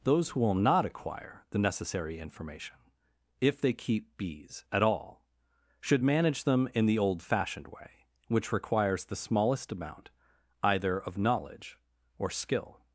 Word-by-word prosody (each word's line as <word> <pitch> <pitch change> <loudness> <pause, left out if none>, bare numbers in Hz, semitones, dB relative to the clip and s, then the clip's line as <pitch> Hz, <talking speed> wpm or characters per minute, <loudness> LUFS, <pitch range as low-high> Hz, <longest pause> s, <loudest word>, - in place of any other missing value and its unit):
Those 155 +5 +3
who - - -3
will 110 -5 +3
not 95 - +5
acquire - - -9
the - - -1
necessary 85 -5 -1
information, 80 -1 -11 0.6
if 140 +2 +2
they 135 -4 +2
keep 110 -2 -3
bees 80 -7 -9
at 100 +2 +4
all, 105 -10 0 0.6
should 140 -3 +3
manage 150 +1 +3
them 130 -3 +3
in 110 -1 +3
the 110 0 +4
old 95 -4 +1
fashioned - - -2
way, - - -19 0.2
which 115 -1 0
requires 100 -4 0
the 100 - -7
smallest 110 +6 0
amount - - -10 0.5
either 95 -1 +2
of 90 0 -10
knowledge 115 - -2 0.4
or - - -3
skill. - - -4
110 Hz, 150 wpm, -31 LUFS, 95-130 Hz, 0.6 s, not